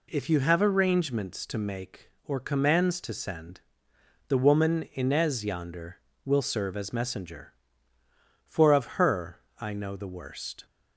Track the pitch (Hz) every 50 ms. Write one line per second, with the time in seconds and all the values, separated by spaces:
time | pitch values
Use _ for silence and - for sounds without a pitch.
0 | _ _ - 147 123 - 160 143 131 160 170 170 202 208 190 190 190 185 180 180
1 | 165 143 123 110 101 92 - - - - - 113 104 101 98 95 95 - - -
2 | - _ _ _ _ - 143 131 127 - 151 139 139 147 156 175 185 180 170 -
3 | - - 110 - - 104 87 82 80 87 92 - _ _ _ _ _ _ _ _
4 | _ _ _ _ _ _ 139 127 127 143 151 156 160 160 165 165 151 - _ 135
5 | 127 131 139 156 165 156 135 113 104 104 92 87 85 87 85 87 82 82 87 _
6 | _ _ _ _ _ 135 139 143 131 - - 113 101 95 90 104 101 - - 117
7 | 123 - - 107 92 82 82 71 71 - _ _ _ _ _ _ _ _ _ _
8 | _ _ _ _ _ _ _ _ _ _ - - 160 151 147 143 131 - - -
9 | 185 151 107 90 85 85 85 _ _ _ _ - 113 107 104 101 101 98 98 95
10 | 101 95 90 87 73 69 - - - - - - - _ _ _ _ _ _